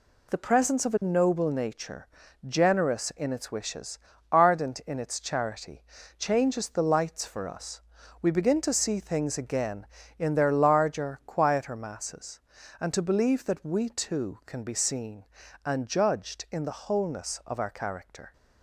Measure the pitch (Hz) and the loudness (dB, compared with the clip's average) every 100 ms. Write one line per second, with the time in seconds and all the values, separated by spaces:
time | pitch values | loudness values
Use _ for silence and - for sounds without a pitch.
0 | _ _ _ 180 - 240 254 262 240 220 | _ _ _ -6 2 4 4 0 0 0
1 | 190 175 180 170 165 135 117 - - - | 2 4 4 4 0 0 -2 -6 -14 -14
2 | - _ - _ 135 139 175 196 156 117 | -16 _ -20 _ -4 4 4 6 2 0
3 | - - 139 127 - 110 - 76 - - | -4 -4 -4 -4 -6 -6 -6 -10 -12 -16
4 | _ _ _ 160 175 175 139 127 - 131 | _ _ _ 6 6 6 -2 -6 -8 -8
5 | 117 - - 139 113 107 - 73 _ - | -6 -8 -4 -2 -4 -6 -16 -18 _ -20
6 | - _ - 220 262 247 - - 160 156 | -20 _ 0 2 2 0 -4 0 4 2
7 | 165 - - 110 95 - - - _ _ | 2 -6 -10 -8 -8 -10 -14 -16 _ _
8 | - - 170 165 196 302 311 247 - 208 | -20 -2 0 4 4 2 2 0 0 -2
9 | - 160 147 139 123 135 117 101 104 - | -2 -2 -2 -4 -4 -2 -2 -6 -14 -20
10 | - - 160 151 147 143 147 151 156 151 | -20 -4 0 4 4 6 6 6 4 -2
11 | 139 139 - - 147 143 - 113 110 107 | -8 -8 -6 2 4 4 -2 -10 -10 -10
12 | - - - - _ - - - 175 190 | -12 -12 -18 -20 _ -20 -20 -8 -2 -2
13 | 175 196 240 262 - 180 151 185 233 - | 0 2 2 2 -2 -4 -2 -2 -2 -6
14 | - 160 107 95 - 127 113 113 - 131 | -4 -2 -4 -8 -12 -10 -6 -4 -2 -4
15 | 113 104 - - - - 147 135 120 180 | -6 -12 -20 -20 -20 -10 -4 -2 0 2
16 | 208 127 - - - 170 143 - - 208 | 2 0 -6 -14 -8 -6 -6 -8 -2 -2
17 | 190 117 - - - 120 101 - 107 92 | -2 -6 -8 -10 -8 -6 -6 -4 -8 -8
18 | - - 78 _ _ _ | -12 -20 -20 _ _ _